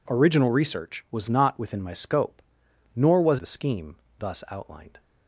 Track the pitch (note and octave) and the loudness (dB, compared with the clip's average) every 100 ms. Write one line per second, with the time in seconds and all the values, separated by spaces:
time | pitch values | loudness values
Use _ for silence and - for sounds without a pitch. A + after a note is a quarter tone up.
0 | - A#2+ D#3+ D3+ B2+ B2 D#3 F2 E2+ - | -2 4 4 6 4 2 0 -4 -10 -16
1 | _ A2+ G#2 B2 C#3 - A2 G#2 F#2 F2 | _ -8 -2 2 2 0 -8 -6 -6 -8
2 | - D3+ - _ _ _ _ _ _ A#2 | -2 -2 -2 _ _ _ _ _ _ 0
3 | D3 F3+ D#3+ C3+ - - C#3+ G#2 D#2 D#2+ | 2 4 4 0 -2 -4 -4 -6 -8 -18
4 | _ _ G2+ F2 - G2 - D2+ D#2+ - | _ _ -8 -8 -12 -14 -14 -18 -20 -20
5 | _ _ | _ _